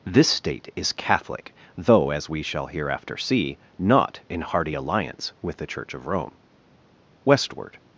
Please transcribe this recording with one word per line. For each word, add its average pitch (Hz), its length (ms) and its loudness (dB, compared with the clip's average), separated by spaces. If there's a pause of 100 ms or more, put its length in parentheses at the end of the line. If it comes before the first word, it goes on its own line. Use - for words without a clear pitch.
This 107 240 6
State - 460 -4
is - 180 -4
Catholic, - 600 -2 (240)
though, 90 320 6
as 73 180 -2
we 78 140 -4
shall 73 240 -6
hereafter 69 520 -6
see, 78 420 -2 (180)
not 98 520 2
in 87 120 -6
hearty 80 340 -2
alliance 73 680 -4
with 85 160 -6
the 76 100 -8
Church - 260 -12
of 65 140 -12
Rome. 80 300 -4 (880)
Westward - 540 2 (200)